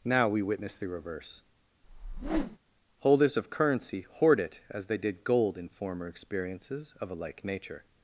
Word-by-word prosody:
Now 125 -1 +5
we 105 0 +2
witness 100 0 -3
the 100 - -6
reverse. 90 -3 -9 1.6
Holders 140 0 +7
of - - -1
currency 130 - +1
hoard - - +7
it - - -5
as 100 -1 -7
they 110 +3 -1
did 105 -4 -4
gold 115 -6 +4
in 90 -1 -9
former 90 -2 -7
experiences 95 - -7
of 95 - -6
a - - -6
like 85 -2 -9
nature. 95 -1 -7
100 Hz, 155 wpm, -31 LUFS, 90-125 Hz, 1.6 s, Holders